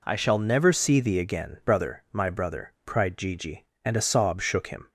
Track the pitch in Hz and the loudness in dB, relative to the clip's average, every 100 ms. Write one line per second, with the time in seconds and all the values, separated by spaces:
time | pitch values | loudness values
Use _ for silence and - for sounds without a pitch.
0 | - 107 - 107 107 127 180 160 - 139 | -4 -2 2 2 4 4 4 4 2 2
1 | 120 92 90 87 71 - - 101 73 - | 4 0 0 -4 -6 -6 0 2 0 -8
2 | _ 104 95 90 87 73 - _ - 117 | _ -4 -4 -2 -4 -6 -12 _ -4 0
3 | 95 92 95 87 80 78 _ _ 117 113 | 0 -2 -6 -6 -8 -12 _ _ -4 -2
4 | - 123 98 90 - 95 - 50 - | 2 2 2 0 -2 -2 -4 -14 -14